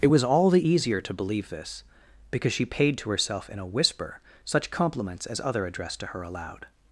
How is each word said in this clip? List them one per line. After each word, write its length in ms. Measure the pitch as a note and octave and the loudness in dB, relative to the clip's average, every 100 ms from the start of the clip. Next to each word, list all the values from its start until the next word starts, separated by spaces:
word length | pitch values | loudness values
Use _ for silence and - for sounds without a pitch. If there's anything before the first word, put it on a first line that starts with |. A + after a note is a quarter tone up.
It 60 | C#3+ | 6
was 180 | D3+ | 6
all 260 | B2 D3 F#3+ | 6 6 6
the 180 | F3+ D#3+ | 6 6
easier 340 | E3+ B2 G2 | 2 2 -2
to 140 | - | -2
believe 360 | F#2+ G2 G#2+ F#2+ | -4 -2 -2 -4
this, 320 | D#2 D2 - - _ - - - | -10 -12 -14 -16 _ -20 -20 -8
because 220 | B2+ B2+ | -2 -2
she 120 | - | -2
paid 340 | B2 - D3 C#3 | -4 2 2 2
to 120 | G#2+ | -2
herself 400 | G2 - G2+ - | -2 -2 -4 -8
in 80 | G2+ | -10
a 80 | F#2 | -4
whisper 540 | A2 - - D#2+ - _ - | 0 0 0 -10 -10 _ -20
such 260 | - D3+ - | -2 -2 -2
compliments 560 | - E3+ C#3 G2 F2+ - | 0 0 0 -6 -6 -8
as 140 | A#2 | -4
other 260 | C#3 A2+ F2+ | -2 -2 -4
addressed 340 | - E2+ - | -6 -10 -8
to 60 | F#2+ | -10
her 160 | F#2 | -10
aloud. 440 | F2 F2 E2 - - _ _ | -10 -10 -10 -14 -20 _ _